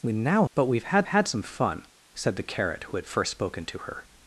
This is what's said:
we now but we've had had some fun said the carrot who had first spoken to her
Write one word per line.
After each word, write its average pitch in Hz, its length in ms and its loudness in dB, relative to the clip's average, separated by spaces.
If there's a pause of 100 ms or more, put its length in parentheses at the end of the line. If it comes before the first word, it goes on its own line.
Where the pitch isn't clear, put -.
we 117 100 0
now 151 320 4 (100)
but 139 100 4
we've 120 180 2
had 196 240 2
had 202 240 2
some 104 160 -2
fun 92 420 -2 (300)
said 110 200 0
the - 80 -4
carrot 87 420 -4
who - 120 -6
had 87 100 -6
first - 240 0
spoken 85 360 -4
to - 120 -10
her - 260 -10 (220)